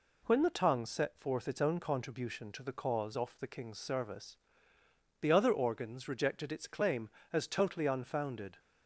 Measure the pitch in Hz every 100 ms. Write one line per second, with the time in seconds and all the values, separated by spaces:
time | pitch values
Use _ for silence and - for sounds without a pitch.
0 | _ _ - 240 339 - 185 127 113 -
1 | 117 _ 143 127 139 131 151 170 - 135
2 | 127 117 120 - 107 - 131 - 135 117
3 | 107 110 123 - 131 - 117 107 - 131
4 | 110 101 - - _ _ _ _ _ _
5 | _ _ 151 175 247 202 120 113 113 127
6 | 135 120 139 - 143 156 - - 202 127
7 | 110 - - 165 - - 196 - 143 131
8 | 123 151 147 113 98 - _ _